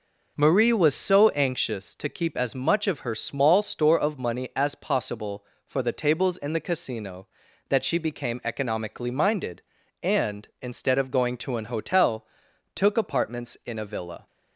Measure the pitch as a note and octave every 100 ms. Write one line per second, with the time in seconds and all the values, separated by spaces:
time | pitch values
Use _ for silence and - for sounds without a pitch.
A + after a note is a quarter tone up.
0 | _ _ _ - D3+ F#3 A#3 A3+ D#3+ -
1 | - G3 A3 C#3+ C3+ B2+ - G2+ - -
2 | C#3+ - E3 - B2 B2+ C3+ G3+ - D3+
3 | B2+ A2 - C#3 C#3+ F#3+ G#3 - D3+ D#3+
4 | D3+ C#3+ B2 A#2+ B2+ C3+ C#3+ - - C3+
5 | - A2+ G#2 G2+ _ _ _ C3+ A#2+ A2
6 | D3 D#3+ F#3 F3 D3 D#3+ E3+ E3 - A#2
7 | G2+ F#2 G2 _ _ _ _ C3+ - E3+
8 | D#3 - B2+ A#2+ A#2 - B2+ A2+ A2 -
9 | B2 C3 F#3 G#3+ G2 F2 _ _ _ _
10 | F3+ G#3 A2+ G#2 - _ B2 B2 - C3
11 | C3 B2+ B2 B2 - A#2 G#2+ A#2 - F#3+
12 | D3 A2+ _ _ _ _ _ - G3+ G3+
13 | G3+ C3 A2+ A#2+ A#2+ - - A2 G#2 G2+
14 | F2 E2+ _ _ _